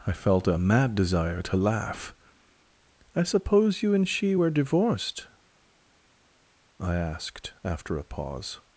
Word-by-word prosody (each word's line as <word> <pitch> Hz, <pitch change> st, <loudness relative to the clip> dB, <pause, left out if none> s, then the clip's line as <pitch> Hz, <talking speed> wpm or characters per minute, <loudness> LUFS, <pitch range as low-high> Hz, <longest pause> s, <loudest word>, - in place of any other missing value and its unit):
I 100 Hz, -, 0 dB
felt 95 Hz, +3 st, +1 dB
a 90 Hz, -3 st, +3 dB
mad 110 Hz, +8 st, +3 dB
desire 90 Hz, -2 st, 0 dB
to 95 Hz, +1 st, -2 dB
laugh. 105 Hz, +2 st, -2 dB, 1.0 s
"I 175 Hz, -, +3 dB
suppose 205 Hz, +2 st, +3 dB
you 205 Hz, -2 st, +3 dB
and 190 Hz, -1 st, +3 dB
she 195 Hz, +1 st, +1 dB
were 175 Hz, -3 st, +3 dB
divorced?" 160 Hz, +9 st, 0 dB, 1.5 s
I 85 Hz, -1 st, -2 dB
asked 85 Hz, 0 st, -7 dB
after -, -, -5 dB
a -, -, -8 dB
pause. -, -, -9 dB
110 Hz, 130 wpm, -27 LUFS, -, 1.5 s, a